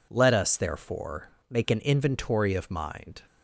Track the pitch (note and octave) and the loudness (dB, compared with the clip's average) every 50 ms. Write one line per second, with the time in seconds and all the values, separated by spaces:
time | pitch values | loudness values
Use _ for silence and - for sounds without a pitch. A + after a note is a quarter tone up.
0 | _ _ - A#2 B2+ C3 A#2+ G2+ F2+ - - - - E2 D#2 - - - - - | _ _ 2 4 6 6 6 4 2 0 0 -2 -2 -2 -2 -6 -8 -8 -8 -8
1 | - D#2 D2+ D2+ - - _ _ _ _ B2+ A#2 A2+ - A#2 A2 - C#3+ C#3+ C#3+ | -6 -8 -10 -10 -12 -16 _ _ _ _ -2 -2 2 2 0 0 2 2 2 2
2 | C3 C3+ C3+ - - - A#2 G#2+ G#2 G2 F#2+ F2+ - - F#2+ D#2+ D#2 D2 - - | 2 0 0 -2 -2 -2 0 2 2 2 0 -2 -4 -4 -6 -6 -6 -6 -8 -12
3 | - - F#2 - - _ _ _ | -14 -16 -18 -18 -20 _ _ _